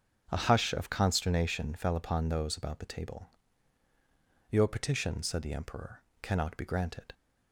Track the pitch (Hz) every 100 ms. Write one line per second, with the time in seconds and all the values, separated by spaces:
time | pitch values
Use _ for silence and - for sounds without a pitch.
0 | _ _ - 85 - 117 - - - -
1 | 95 - 92 87 85 - 76 85 92 82
2 | - 82 80 80 78 - 76 78 - -
3 | - - - _ _ _ _ _ _ _
4 | _ _ _ _ _ 107 107 - - 139
5 | - 82 - 85 73 73 - - - -
6 | _ _ - 95 80 - - 90 87 -
7 | - - _ _ _